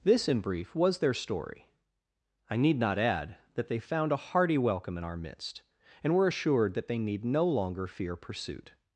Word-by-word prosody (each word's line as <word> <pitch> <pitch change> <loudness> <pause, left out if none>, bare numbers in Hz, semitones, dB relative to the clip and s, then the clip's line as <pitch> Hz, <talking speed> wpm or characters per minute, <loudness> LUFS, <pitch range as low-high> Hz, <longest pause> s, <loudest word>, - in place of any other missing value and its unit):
This 220 +4 +5
in 135 -7 +3
brief 90 -2 -5
was 180 +2 +3
their 140 - +3
story. - - -6 0.8
I 110 - -2
need 145 +2 +4
not 105 -4 +2
add 105 -9 0 0.2
that - - -4
they 115 - -2
found 155 +6 -1
a 140 -1 -2
hearty 180 -4 +4
welcome 95 -8 0
in 85 - -7
our 85 0 -7
midst, 80 -2 -9 0.4
and 160 +4 +3
were 190 0 +6
assured 135 - +2
that - - -4
they 120 -1 -2
need 105 -1 -3
no 150 +8 +3
longer 95 - -1
fear 90 -2 -6
pursuit. 85 - -10
120 Hz, 195 wpm, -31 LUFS, 95-155 Hz, 0.8 s, were